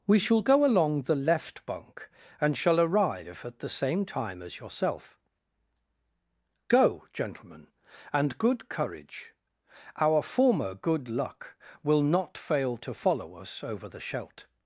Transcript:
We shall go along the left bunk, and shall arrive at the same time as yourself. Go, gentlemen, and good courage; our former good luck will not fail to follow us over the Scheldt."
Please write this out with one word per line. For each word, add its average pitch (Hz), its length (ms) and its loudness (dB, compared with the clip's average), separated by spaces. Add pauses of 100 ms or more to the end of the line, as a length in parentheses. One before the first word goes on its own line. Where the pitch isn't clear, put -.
We 208 120 6
shall 226 220 2
go 285 240 4
along 156 380 2
the 156 120 2
left 147 500 -2
bunk, - 440 -10 (300)
and 151 180 0
shall 170 220 4
arrive 147 680 0
at 123 140 -10
the 143 100 -6
same 165 360 -2
time 95 360 -6
as 90 180 -10
yourself. 117 580 -6 (1500)
Go, 175 460 2
gentlemen, 87 540 -10 (440)
and 143 260 0
good 233 320 0
courage; 87 640 -8 (680)
our 156 220 4
former 170 540 2
good 147 320 -2
luck - 480 -6 (280)
will 151 180 4
not 160 360 0
fail 135 400 -2
to 120 160 -10
follow 101 420 -2
us 92 280 -12
over 107 240 -8
the 92 120 -12
Scheldt." - 480 -10 (180)